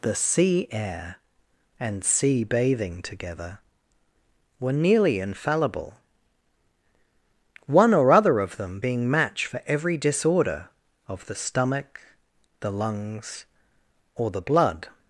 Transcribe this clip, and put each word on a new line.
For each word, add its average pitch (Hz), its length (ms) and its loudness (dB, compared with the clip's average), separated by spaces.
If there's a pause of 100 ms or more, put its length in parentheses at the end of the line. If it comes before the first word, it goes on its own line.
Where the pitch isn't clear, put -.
The 110 140 -2
sea 180 560 2
air 90 460 -8 (640)
and 104 240 -6
sea 135 400 0
bathing 110 580 0
together 87 560 -12 (1000)
were 127 120 -2
nearly 165 480 2
infallible; 101 760 -4 (1700)
one 208 280 6
or 139 180 6
other 180 260 6
of 98 200 -2
them 95 220 -8
being 123 320 -2
match 147 360 -2
for - 200 -8
every 156 300 -2
disorder 143 720 0 (400)
of 95 180 -10
the - 80 -10
stomach, 131 680 -4 (600)
the 104 120 -4
lungs, 107 760 -6 (720)
or 113 140 -2
the 92 120 -6
blood. 135 460 2 (220)